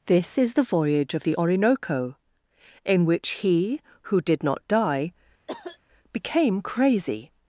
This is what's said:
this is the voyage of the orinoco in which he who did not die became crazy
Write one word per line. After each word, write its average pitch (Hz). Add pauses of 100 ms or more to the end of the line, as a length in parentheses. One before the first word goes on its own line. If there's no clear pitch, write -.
this 175
is 247
the 294
voyage 147
of 156
the 160
orinoco 175 (680)
in 185
which 170 (120)
he 190 (240)
who 190
did 156
not -
die 170 (960)
became 226
crazy 180 (160)